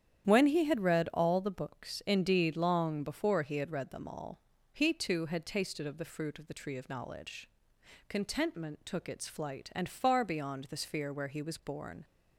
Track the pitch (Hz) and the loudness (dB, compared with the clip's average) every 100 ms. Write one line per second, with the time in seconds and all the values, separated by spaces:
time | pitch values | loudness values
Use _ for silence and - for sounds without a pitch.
0 | _ _ - 220 285 320 302 277 185 170 | _ _ 6 8 8 6 4 2 4 4
1 | 165 - 170 185 196 180 147 - - - | 2 2 2 2 0 -4 -8 -8 -12 -8
2 | - 196 180 185 165 165 175 175 165 151 | 2 2 4 4 4 2 2 4 2 -2
3 | 143 - 208 190 143 147 143 147 131 - | -6 0 2 2 0 -2 -2 -4 -6 -10
4 | - - - - _ _ _ - 202 - | -10 -10 -10 -14 _ _ _ 0 0 2
5 | - 170 160 170 - 208 185 - 147 151 | 0 0 0 -4 -2 -2 -2 -4 -8 -8
6 | 160 - 156 - 151 - - 131 - 131 | -10 -6 -6 -6 -14 -10 -8 -8 -6 -8
7 | - 71 - - - _ _ _ - - | -6 -10 -12 -14 -16 _ _ _ -20 -20
8 | _ 202 202 - 330 - 156 151 - 175 | _ -4 -2 0 -2 -2 -8 -8 -6 -6
9 | - - - - 151 135 - - 180 - | -6 -8 -10 -6 -6 -6 -8 -4 -4 2
10 | 262 254 208 156 139 135 135 151 - 156 | 4 4 2 -2 -2 -6 -8 -8 -4 -4
11 | 143 139 139 151 151 156 - 147 - - | -4 -4 -4 -4 -6 -6 -8 -8 -8 -12
12 | - _ _ | -18 _ _